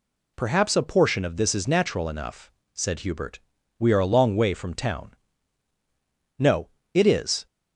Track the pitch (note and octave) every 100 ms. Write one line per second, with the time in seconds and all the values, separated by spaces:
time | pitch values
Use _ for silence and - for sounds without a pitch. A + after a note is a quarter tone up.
0 | _ _ _ - A#2 E3+ G#3 - - G3
1 | D#3 A2 F2+ E2+ A2 G2+ F2 E3 F3 F#2+
2 | E2 D2+ A#1+ - - _ _ - - E2
3 | F#2+ D#2 C#2 - _ _ _ _ A#2 G2+
4 | F#2 A#2+ B2 G2 A2 F2 F#2 E2 B2 D2
5 | - _ _ _ _ _ _ _ _ _
6 | _ _ _ - C#3 E2+ D2 _ _ E3+
7 | G#3 F#2+ - - - _ _